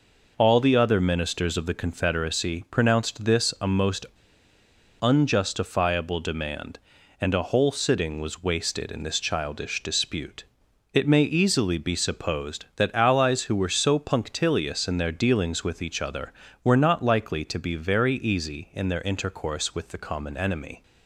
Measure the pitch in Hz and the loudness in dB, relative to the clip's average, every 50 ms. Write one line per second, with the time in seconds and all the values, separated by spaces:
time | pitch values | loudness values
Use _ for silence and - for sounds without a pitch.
0 | _ _ _ _ _ _ _ - 113 110 117 120 123 135 127 120 120 113 113 95 | _ _ _ _ _ _ _ 4 6 6 8 6 6 6 6 6 6 4 4 4
1 | 92 90 87 87 85 - - - 92 85 80 90 80 87 87 - - 87 80 - | 4 2 2 0 0 -2 -2 -2 -2 -2 -2 -2 -2 -4 -4 -2 -4 -6 -4 0
2 | - 87 82 82 80 80 - - - 90 85 85 95 _ - - 117 117 113 113 | -2 0 0 0 -2 -2 -4 -4 -2 -4 -4 -6 -8 _ 0 2 4 4 4 2
3 | 113 - - - 104 110 113 117 - - - - 101 98 95 95 98 98 98 - | 0 -2 -8 -4 2 2 2 2 2 -2 -4 -2 -2 0 2 2 2 0 0 -4
4 | - - _ _ _ _ _ _ _ _ _ _ _ _ _ _ _ _ _ _ | -10 -14 _ _ _ _ _ _ _ _ _ _ _ _ _ _ _ _ _ _
5 | - 120 135 147 147 135 - 101 95 - - - 92 - - 95 90 87 87 87 | 2 4 4 4 4 4 2 0 0 0 -4 -4 -6 -2 0 2 2 2 2 0
6 | 82 85 87 85 82 - 80 80 76 73 73 - - - - - _ _ _ _ | -2 -2 -4 -4 -4 -4 -4 -4 -6 -6 -6 -8 -10 -14 -16 -18 _ _ _ _
7 | _ _ _ _ 101 92 92 90 85 - - 123 139 143 - - - - 127 90 | _ _ _ _ 0 0 0 0 0 2 2 2 2 2 0 -2 0 0 0 0
8 | 85 80 76 76 78 78 - - 90 90 85 82 - - - - 76 - - 76 | 0 -4 -4 -6 -6 -8 -8 -4 -2 -2 -2 0 -2 -4 -6 -6 -8 -8 -10 -8
9 | 76 78 - - - - 87 80 76 73 73 - - - - - - 82 78 - | -8 -6 -6 -4 -4 -2 -4 -2 -4 -6 -8 -8 -8 -8 -8 -8 -6 -4 -4 -4
10 | 87 - - 82 67 - - - - _ _ _ _ _ _ _ _ _ - 139 | -4 -4 -6 -8 -8 -8 -14 -18 -20 _ _ _ _ _ _ _ _ _ 0 0
11 | 135 143 147 151 147 - 151 165 190 196 - - 107 90 87 82 76 85 87 - | 4 4 4 4 4 2 2 2 2 2 2 2 2 2 0 0 -2 -2 -2 -2
12 | - - 87 - - 87 80 73 71 73 - - - _ _ - 101 101 - 113 | -2 -4 -4 -4 -4 -4 -4 -2 -4 -8 -10 -12 -16 _ _ -2 -2 0 2 2
13 | 117 123 127 135 131 127 127 127 - - 107 98 95 90 - - - 143 147 151 | 4 4 4 4 4 2 2 -2 -2 -2 0 0 0 0 0 0 2 2 2 2
14 | 147 - - 123 104 - - - 165 165 151 104 76 71 69 - - - 90 87 | 0 0 -2 -2 -2 -4 -4 -2 0 0 0 0 -2 -4 -6 -6 -4 -2 0 0
15 | 85 82 80 - 117 123 127 107 87 82 82 - - 87 82 - 85 82 - - | 0 -2 0 0 2 2 2 2 2 -2 -2 -4 -4 -6 -4 -4 -8 -8 -6 -6
16 | 82 73 73 71 67 - _ - - - - _ _ 123 123 127 147 165 170 - | -6 -6 -6 -8 -10 -10 _ -20 -20 -20 -20 _ _ 4 6 6 6 4 2 2
17 | 127 120 113 110 - - - 78 76 - - 92 85 87 85 78 80 92 98 107 | 2 2 2 2 2 -2 -6 -6 -4 -6 -8 -6 -4 -4 -4 -4 -2 0 2 2
18 | 120 127 135 - - 113 101 90 78 78 73 73 80 _ _ 101 98 92 87 82 | 2 0 0 -2 0 0 0 0 -2 -6 -10 -12 -14 _ _ -4 -2 -2 -2 -2
19 | - 98 98 - - 95 - - - 78 76 76 - - _ 85 - _ - - | -2 -4 -4 -4 -4 -8 -8 -6 -6 -6 -4 -4 -6 -6 _ -8 -10 _ -14 -14
20 | - - 80 76 73 73 73 71 90 98 92 78 69 - - - _ _ _ _ | -8 -8 -8 -6 -6 -8 -6 -4 -2 -2 -2 -4 -8 -12 -16 -18 _ _ _ _
21 | _ | _